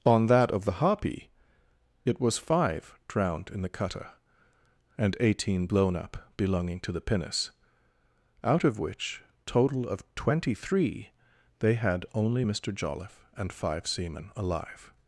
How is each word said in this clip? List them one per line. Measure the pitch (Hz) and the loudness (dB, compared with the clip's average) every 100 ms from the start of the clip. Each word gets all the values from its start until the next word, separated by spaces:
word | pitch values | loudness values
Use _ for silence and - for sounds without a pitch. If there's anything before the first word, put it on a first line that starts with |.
On | 120 117 | 6 6
that | 113 123 120 | 6 6 4
of | 101 | 0
the | 98 90 | -2 0
Harpy, | 170 214 - - - _ _ _ _ _ _ _ | 0 0 -4 -6 -16 _ _ _ _ _ _ _
it | - - | -4 0
was | 120 - | 0 0
five | - 160 135 78 - - - | 0 2 2 -2 -10 -20 -4
drowned | - 92 82 92 | 0 0 -2 -6
in | 101 | -6
the | 92 | -6
cutter, | - 98 - - - _ _ _ _ _ _ _ - | -4 -6 -6 -12 -18 _ _ _ _ _ _ _ 0
and | 104 - | 0 4
eighteen | 117 101 - 92 90 | 2 2 0 0 2
blown | 101 95 | 4 4
up | 87 90 - - - | 0 -6 -14 -14 -2
belonging | 98 92 87 90 | 0 0 -2 -6
to | - | -6
the | 85 | -6
pinnace, | - 101 78 - - _ _ _ _ _ _ _ _ _ | -2 -2 -2 -4 -6 _ _ _ _ _ _ _ _ _
out | - 160 | 0 4
of | 156 107 | 2 2
which | 76 - - - - _ | -6 -6 -10 -10 -18 _
total | - 120 123 131 120 | 0 2 2 0 -4
of | 98 - | -6 -8
twenty | - - 156 - | -2 0 2 0
three, | 110 - 196 135 - 107 _ _ _ _ _ | -4 0 0 0 -2 -14 _ _ _ _ _
they | 110 | 2
had | 113 110 90 - | 2 0 -2 -2
only | 110 107 123 | -2 0 2
Mister | 113 104 - | 0 -2 -6
Jolliffe | 101 78 73 92 - _ | -6 -6 -6 -10 -18 _
and | - 95 | -8 -8
five | - 90 78 - | -4 -4 -4 -4
seamen | - 87 76 85 - | -6 -6 -8 -12 -6
alive. | 92 82 - - - _ | -4 -4 -6 -16 -20 _